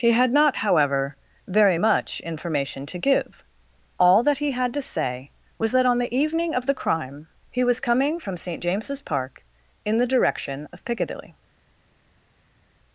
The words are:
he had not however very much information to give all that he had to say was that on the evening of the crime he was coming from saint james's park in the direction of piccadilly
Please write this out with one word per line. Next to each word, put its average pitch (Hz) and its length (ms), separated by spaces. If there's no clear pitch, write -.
he 233 100
had 240 180
not 294 240
however 143 600
very 190 300
much 170 460
information 151 680
to - 120
give 247 440
all 180 240
that 277 140
he 294 160
had 247 220
to 277 160
say 127 380
was 220 140
that 254 120
on 247 140
the 240 180
evening 311 380
of 247 120
the 277 140
crime 151 460
he 247 140
was 240 160
coming 277 400
from 185 160
saint 170 260
james's 196 400
park 131 420
in 214 120
the 240 100
direction 151 640
of - 140
piccadilly - 500